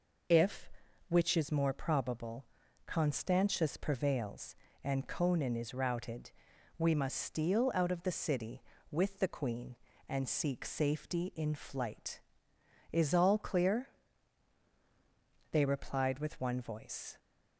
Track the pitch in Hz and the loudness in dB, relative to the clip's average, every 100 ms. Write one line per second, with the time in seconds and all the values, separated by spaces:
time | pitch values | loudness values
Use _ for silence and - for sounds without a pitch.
0 | _ _ _ 165 190 - - - - - | _ _ _ 6 6 0 -12 -14 -18 -20
1 | - 175 165 170 147 147 139 135 - 147 | 2 2 4 0 2 2 2 0 0 0
2 | 127 117 113 117 - _ _ _ - 165 | 0 -4 -6 -8 -12 _ _ _ -4 0
3 | 151 - - 185 202 - 156 - - 127 | 2 0 0 2 2 0 -2 0 -2 0
4 | 143 131 104 - - - - _ 143 135 | 2 0 -2 -8 -16 -18 -20 _ -2 -2
5 | 131 - 180 175 131 117 117 127 131 120 | -2 0 2 2 0 -2 -4 -2 -2 -2
6 | - 120 - - - - - - 165 151 | -4 -10 -12 -20 -20 -20 -20 0 2 2
7 | 139 - - - 160 208 254 - 175 175 | 0 -4 -6 -2 2 2 2 2 0 0
8 | 180 - - 127 113 123 - - - 147 | -2 -2 -2 -2 -2 -10 -16 -20 -4 0
9 | 202 - 147 - 135 117 123 123 - _ | 0 2 -2 0 -2 -2 -8 -14 -20 _
10 | - 139 131 - 151 127 - - 147 156 | -4 -2 -2 -2 -2 -4 -8 0 0 0
11 | - 170 180 - 151 151 - 139 117 - | -2 -4 -4 -2 -2 -2 -6 -4 -4 -6
12 | - - _ _ _ _ _ _ - 165 | -12 -12 _ _ _ _ _ _ -4 0
13 | 151 175 185 214 - 180 180 226 262 _ | 2 4 4 4 2 2 2 0 -4 _
14 | _ _ _ _ _ _ _ _ _ _ | _ _ _ _ _ _ _ _ _ _
15 | _ _ _ _ _ 156 139 139 - 135 | _ _ _ _ _ 2 2 0 -2 0
16 | 131 131 151 - 127 123 120 110 131 - | 0 0 -4 -2 -2 -2 -4 -8 -8 -12
17 | - - _ _ _ | -12 -16 _ _ _